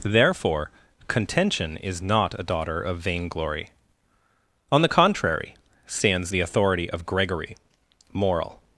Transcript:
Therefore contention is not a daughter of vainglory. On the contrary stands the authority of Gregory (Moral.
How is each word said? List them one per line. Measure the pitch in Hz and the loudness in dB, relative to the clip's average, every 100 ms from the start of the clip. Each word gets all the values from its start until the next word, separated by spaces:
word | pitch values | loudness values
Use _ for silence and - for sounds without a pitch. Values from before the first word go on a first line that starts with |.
Therefore | 101 110 147 185 95 78 76 _ _ _ - | 4 4 4 2 -2 -2 -4 _ _ _ -4
contention | 120 104 - 196 - 82 78 | -2 0 2 2 0 -4 -6
is | 98 90 | -6 -6
not | 92 110 92 98 | 0 2 2 -4
a | |
daughter | 87 85 80 82 | -4 -2 -2 -4
of | - 87 | -4 -4
vainglory. | 90 87 87 82 78 76 - _ _ _ _ _ _ _ _ _ _ | -4 -4 -4 -4 -4 -6 -10 _ _ _ _ _ _ _ _ _ _
On | 143 | 2
the | 165 | 4
contrary | - 185 - 90 78 - - _ _ | 6 4 4 -2 -2 -6 -16 _ _
stands | - - 107 92 87 | -12 0 2 2 0
the | 95 | -2
authority | 85 113 98 90 85 | 0 2 2 0 -2
of | 85 | -6
Gregory | 82 95 95 87 85 - _ _ _ _ _ | -4 -2 0 -2 -8 -14 _ _ _ _ _
(Moral. | 95 101 85 - - _ | -2 0 0 -4 -10 _